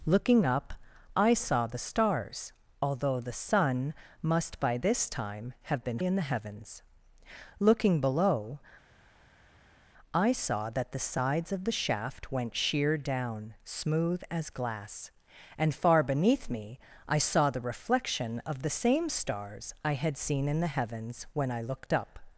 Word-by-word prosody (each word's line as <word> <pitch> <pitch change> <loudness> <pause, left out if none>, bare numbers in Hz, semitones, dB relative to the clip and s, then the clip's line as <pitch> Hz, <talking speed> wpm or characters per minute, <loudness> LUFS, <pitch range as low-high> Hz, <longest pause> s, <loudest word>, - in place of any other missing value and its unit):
Looking 205 +6 +6
up, 130 +3 0 0.4
I 215 +5 +6
saw 120 - +1
the 120 +2 -7
stars; 215 - -1 0.3
although 140 -1 0
the 120 0 -7
sun 145 -8 +1 0.3
must 165 +1 0
by 120 0 +1
this 215 - +2
time 110 +1 -7
have 145 -6 -2
been 120 -2 -4
in 185 +4 0
the 185 -7 -1
heavens. 105 -1 -6 0.8
Looking 215 -4 +5
below, 140 - +1 1.6
I 210 +9 +5
saw 110 - -2
that 125 +1 -4
the 135 - -4
sides 145 +9 -1
of 190 -1 -3
the 230 - 0
shaft 125 +5 -3
went 120 -4 -3
sheer 150 +1 +2
down, 125 -6 -4
smooth 165 +3 -1
as 165 -2 -3
glass; 110 -5 -7 0.5
and 155 -2 +2
far 165 -1 +6
beneath 195 - +2
me, 115 +1 -7 0.3
I 150 +1 +2
saw 145 0 +4
the 130 - -5
reflection 120 - -1
of 150 -4 -5
the 155 - -1
same 290 - +2
stars 100 - -4
I 150 - +2
had 145 0 -1
seen 145 0 -1
in 155 +3 0
the 170 -4 -1
heavens 115 -2 -5
when 140 -4 0
I 120 -1 -3
looked 130 +3 -7
up. - - -1
140 Hz, 150 wpm, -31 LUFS, 120-170 Hz, 1.6 s, Looking